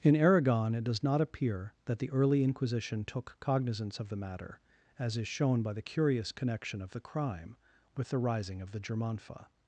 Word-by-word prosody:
In 150 Hz, -1 st, +9 dB
Aragon 135 Hz, -10 st, +6 dB
it 115 Hz, 0 st, -2 dB
does 120 Hz, -3 st, -1 dB
not 145 Hz, +2 st, +4 dB
appear 105 Hz, -10 st, -2 dB
that 120 Hz, -3 st, -2 dB
the 130 Hz, -, -3 dB
early 135 Hz, +1 st, +5 dB
Inquisition 120 Hz, -5 st, 0 dB
took 125 Hz, +4 st, -8 dB
cognizance 120 Hz, -6 st, -1 dB
of 115 Hz, -3 st, -7 dB
the 110 Hz, -, -5 dB
matter, 95 Hz, -2 st, -9 dB, 0.4 s
as 115 Hz, -2 st, -2 dB
is 115 Hz, -2 st, -2 dB
shown 130 Hz, -3 st, +2 dB
by 110 Hz, -1 st, -3 dB
the 110 Hz, +1 st, -8 dB
curious 140 Hz, -4 st, +1 dB
connection 115 Hz, -5 st, -4 dB
of 95 Hz, 0 st, -11 dB
the 120 Hz, -, -8 dB
crime 115 Hz, -, -5 dB, 0.4 s
with 130 Hz, -3 st, -3 dB
the 135 Hz, -, 0 dB
rising 110 Hz, -6 st, -1 dB
of 95 Hz, 0 st, -11 dB
the 110 Hz, -, -6 dB
Germanfa. 110 Hz, 0 st, -5 dB
115 Hz, 190 wpm, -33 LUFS, 105-135 Hz, 0.4 s, In